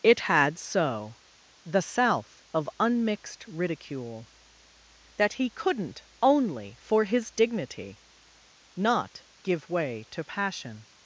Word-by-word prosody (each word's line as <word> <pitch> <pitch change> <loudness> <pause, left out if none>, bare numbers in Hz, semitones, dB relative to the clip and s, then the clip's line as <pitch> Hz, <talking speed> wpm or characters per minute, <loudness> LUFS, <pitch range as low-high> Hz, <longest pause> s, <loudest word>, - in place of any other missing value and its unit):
It 230 +1 +8
had 150 -3 +5
so 115 -10 -2 0.5
the 190 +3 +2
south 240 +5 +1
of 160 -1 0
unmixed 225 -2 0
ridicule 135 -9 -6 0.9
that 210 0 +4
he 260 -1 -1
couldn't 370 - -3 0.2
only, 205 - +3
for 220 - +2
his 235 +2 0
dignity, 205 - -1 0.8
not 230 +5 0 0.2
give 175 -6 -2
way 140 -11 -2
to 165 - -7
passion. 130 - -5
180 Hz, 110 wpm, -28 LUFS, -, 0.9 s, It